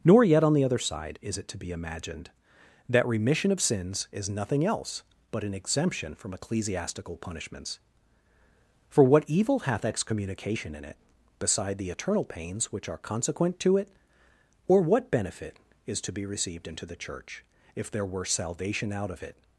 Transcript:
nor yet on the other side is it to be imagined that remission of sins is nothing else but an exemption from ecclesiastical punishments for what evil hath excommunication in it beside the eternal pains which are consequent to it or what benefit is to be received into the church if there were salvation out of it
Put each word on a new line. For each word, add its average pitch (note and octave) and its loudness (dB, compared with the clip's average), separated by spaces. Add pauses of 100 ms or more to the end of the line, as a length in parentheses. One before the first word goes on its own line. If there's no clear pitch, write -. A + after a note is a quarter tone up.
nor G#3+ 10
yet D#3 8
on D#3 6
the D3 6
other B2 2
side D2+ -6
is G2+ -6
it F#2 -10
to - -12
be F2+ -8
imagined E2 -8 (580)
that A#2+ 4
remission B2 2
of F#3+ 0
sins F#2+ -2
is G2 -8
nothing G#2 0
else - -4 (280)
but G#2+ -4
an G2+ -4
exemption G2 -2
from F#2+ -12
ecclesiastical F#2+ -6
punishments - -12 (1080)
for D3+ 8
what C#3+ 8
evil A3 2
hath A2+ -2
excommunication G2+ -4
in C#2+ -12
it D2 -14 (420)
beside G2 0
the G2 -6
eternal - -2
pains F2 -6
which G#2 -8
are E2+ -6
consequent D#3+ -2
to F#3+ 4
it G3 -2 (760)
or F#3+ 8
what G3+ 2
benefit F#2 -2 (280)
is G#2 -4
to A2 -6
be G2+ -4
received G2 -6
into E2 -10
the E2+ -12
church - -12 (300)
if A2+ -6
there G#2 -2
were F#2 -4
salvation F#2+ -2
out G2+ -4
of F2+ -10
it D2+ -12 (220)